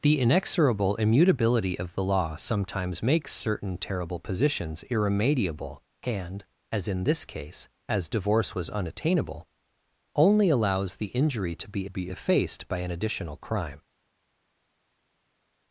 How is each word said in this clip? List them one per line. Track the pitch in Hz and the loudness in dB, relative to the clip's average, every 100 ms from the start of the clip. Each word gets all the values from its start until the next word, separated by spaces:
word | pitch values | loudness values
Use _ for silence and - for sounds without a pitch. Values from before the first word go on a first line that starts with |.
The | 147 151 | 4 4
inexorable | 120 165 - - 143 104 98 | 4 2 2 2 2 4 0
immutability | 107 110 117 180 143 117 120 95 - | 2 4 6 6 4 2 2 0 -4
of | 90 | -4
the | - | -2
law | 95 95 80 | 0 2 0
sometimes | 78 - 104 98 98 90 87 | -4 -2 0 0 -2 -4 -2
makes | 117 160 - | 0 0 0
certain | - - 107 98 90 | -2 -2 -2 -4 -6
terrible | - 92 85 85 | -4 -4 -4 -6
positions | - 92 143 - 80 78 - | -4 0 0 0 -6 -6 -4
irremediable, | 113 104 101 117 143 90 73 71 73 _ _ | 0 2 2 2 2 0 -2 -8 -10 _ _
and, | 127 104 87 98 - _ _ | -6 -6 -6 -10 -12 _ _
as | 110 98 | -4 -2
in | 92 | 0
this | 98 165 | 0 0
case | - 78 73 - - _ - | -2 -8 -10 -10 -12 _ -4
(as | 107 82 | -2 0
divorce | 110 95 110 104 | -2 2 2 2
was | 95 85 | -2 -4
unattainable), | 104 87 - 160 180 90 76 - _ _ _ _ _ _ | -4 -4 -2 0 0 -2 -8 -14 _ _ _ _ _ _
only | - 180 208 196 | 4 6 6 4
allows | 127 104 95 95 | 4 2 2 -2
the | - 101 120 | -4 -4 2
injury | 151 120 90 | 2 2 -4
to | 85 - | -4 -6
be | 101 95 | -4 -4
be | 92 87 | -4 -6
effaced | 90 - 175 87 - - | -4 2 2 2 -4 -4
by | 90 | -4
an | 90 | -2
additional | 87 90 - 85 | -2 -2 -2 -6
crime. | 73 - 107 80 71 _ _ _ _ _ _ _ _ _ _ _ _ _ _ _ _ _ _ _ | -8 -4 -4 -4 -10 _ _ _ _ _ _ _ _ _ _ _ _ _ _ _ _ _ _ _